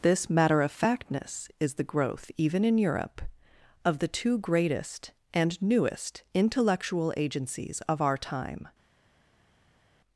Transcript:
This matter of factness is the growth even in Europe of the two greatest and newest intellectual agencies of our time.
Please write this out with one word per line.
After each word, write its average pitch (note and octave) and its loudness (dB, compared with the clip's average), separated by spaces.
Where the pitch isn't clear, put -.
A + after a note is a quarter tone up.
This F3+ 2
matter D#3+ 6
of C#3+ 0
factness - -4
is D3 0
the D3 -4
growth - -2
even E3 2
in A3+ 4
Europe - -2
of D#3 2
the E3+ 0
two A#3+ -2
greatest E3+ -2
and E3+ 0
newest G3 0
intellectual F#3 2
agencies - -4
of D#3 -2
our C#3 2
time. - -8